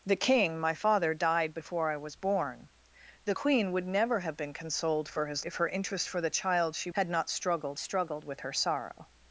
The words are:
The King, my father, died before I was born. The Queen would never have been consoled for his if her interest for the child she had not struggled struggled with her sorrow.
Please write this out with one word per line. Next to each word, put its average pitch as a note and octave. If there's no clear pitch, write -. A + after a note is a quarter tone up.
The G3
King, F#3
my D#3+
father, F3+
died E3
before D#3+
I D3+
was D3
born. D3
The G3+
Queen A3+
would F3+
never G3+
have E3
been D3
consoled D#3
for D3+
his D3
if -
her E3+
interest F#3+
for F3+
the D#3+
child F3
she -
had F#3
not E3+
struggled D3+
struggled D#3
with D3
her C#3
sorrow. C#3+